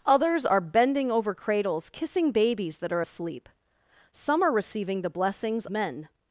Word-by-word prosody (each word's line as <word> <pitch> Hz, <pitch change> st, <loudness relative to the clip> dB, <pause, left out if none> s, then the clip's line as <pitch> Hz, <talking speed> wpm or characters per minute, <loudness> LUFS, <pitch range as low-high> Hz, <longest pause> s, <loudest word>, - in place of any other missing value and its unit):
Others 320 Hz, +2 st, +4 dB
are 195 Hz, 0 st, +4 dB
bending 245 Hz, -, +2 dB
over 220 Hz, -3 st, 0 dB
cradles, 205 Hz, -7 st, -1 dB
kissing 320 Hz, 0 st, -1 dB
babies 215 Hz, -, +1 dB
that 175 Hz, 0 st, -6 dB
are 170 Hz, 0 st, 0 dB
asleep. 170 Hz, 0 st, -5 dB, 0.6 s
Some 300 Hz, +5 st, +1 dB
are 335 Hz, -, +4 dB
receiving 200 Hz, -2 st, -1 dB
the 180 Hz, -2 st, -4 dB
blessings 215 Hz, +6 st, -2 dB
men. 195 Hz, -7 st, -4 dB
215 Hz, 150 wpm, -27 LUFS, 185-255 Hz, 0.6 s, Others